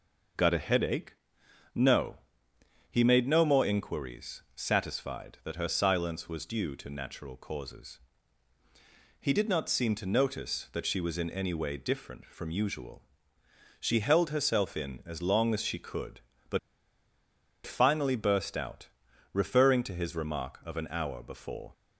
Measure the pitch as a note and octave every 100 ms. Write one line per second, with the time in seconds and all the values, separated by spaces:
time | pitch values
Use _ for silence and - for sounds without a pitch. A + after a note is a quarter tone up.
0 | _ _ _ - F2 D#2+ - B2 D2+ C3+
1 | - _ _ _ _ - _ - C3+ G#2+
2 | A#1+ G#1 _ _ _ _ _ _ _ B2
3 | A#2+ B2+ B2 D#3+ D#3+ C#3 G2 G2+ - D#2
4 | C2 A#1 - - _ - - G#2 F2 -
5 | - A#1+ G1+ - - E2 E2+ - G2 F#2
6 | E2+ D#2+ - D#2+ - A2+ E2 C2+ D2 C#2+
7 | C2 - C#2 C2 - D2+ C2+ A#1 - -
8 | _ _ _ _ _ _ _ _ - -
9 | _ _ C#3 D3 G#3 F3 - - A#2+ G#2
10 | F#2+ A2+ C3+ - B1 - - E2+ - F#2+
11 | E2+ D#2+ E2 F#2+ F#2+ E2 D2+ C#2+ - C3+
12 | - B1 - - E2 F2 G#2+ - A#1 A1+
13 | _ _ _ _ _ _ - _ - A#2
14 | A2 D#3+ D#3+ D3 - A2 F#2+ E2 C#2 B1
15 | - E2 F2 G#2 A#2 G#2+ - F2 - F2
16 | A1+ - _ _ _ G2 _ _ _ _
17 | _ _ _ _ _ _ - - C3 D#3
18 | C#3 B2 G#2 G2+ - D#2 B1 - - _
19 | _ _ _ G2 G2 B2+ C3+ B2+ A#2+ F2
20 | E2+ E2 D2+ D2 C2 - E2+ D#2+ D#2+ E2
21 | D2+ B1 A#1+ C2+ - A1 A1 - _